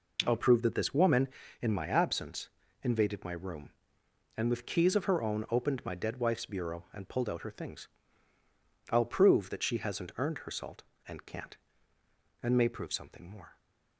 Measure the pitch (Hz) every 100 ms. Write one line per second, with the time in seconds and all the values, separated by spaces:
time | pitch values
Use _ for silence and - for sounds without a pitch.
0 | _ - - 117 - 120 113 110 - 139
1 | 180 131 135 - - - 120 101 78 123
2 | 165 - 73 - - _ _ _ 123 110
3 | 104 101 87 87 92 80 71 _ _ _
4 | _ _ _ - 117 117 - - 175 196
5 | 190 175 113 107 - 120 147 135 - 90
6 | 107 123 120 113 - 98 85 85 - 98
7 | 95 127 113 85 110 - 156 - - _
8 | _ _ _ _ _ _ _ _ - 120
9 | 117 - 196 127 95 98 - 113 107 98
10 | 90 - 143 156 - - 71 73 _ _
11 | - 85 - - - - _ _ _ _
12 | _ _ _ _ 117 123 117 - 85 -
13 | 73 - 85 101 - - _ _ _